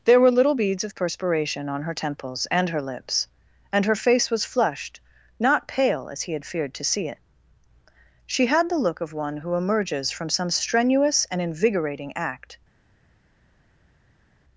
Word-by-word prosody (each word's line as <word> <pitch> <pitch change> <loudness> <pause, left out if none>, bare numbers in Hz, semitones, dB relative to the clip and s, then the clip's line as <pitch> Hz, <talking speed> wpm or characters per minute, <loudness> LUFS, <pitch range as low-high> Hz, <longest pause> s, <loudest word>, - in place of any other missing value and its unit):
There 245 +1 +8
were 255 0 +8
little 255 +4 +4
beads 200 -6 -1
of 210 - -9
perspiration 165 -5 -2
on 140 +1 -4
her 165 +1 -4
temples 140 -5 -5
and 180 0 +2
her 155 -3 -2
lips, 130 - -2 0.5
and 200 0 +3
her 220 0 +2
face 245 +1 +3
was 225 -2 +1
flushed, 245 - -2 0.4
not - - +3
pale 265 -1 0
as 140 0 -6
he 170 - -6
had 150 -3 -5
feared 155 -6 -5
to 145 - -6
see 200 +7 +1
it. - - -12 1.1
She 255 - +2
had 330 +5 +3
the 350 - -1
look 175 - -1
of 165 -2 -5
one 150 -1 -5
who 175 +4 -4
emerges 180 -7 0
from 165 -2 -7
some 180 +2 0
strenuous 260 - +3
and 180 -1 -3
invigorating 160 -5 -1
act. 160 -7 -7
175 Hz, 165 wpm, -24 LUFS, 150-230 Hz, 1.1 s, There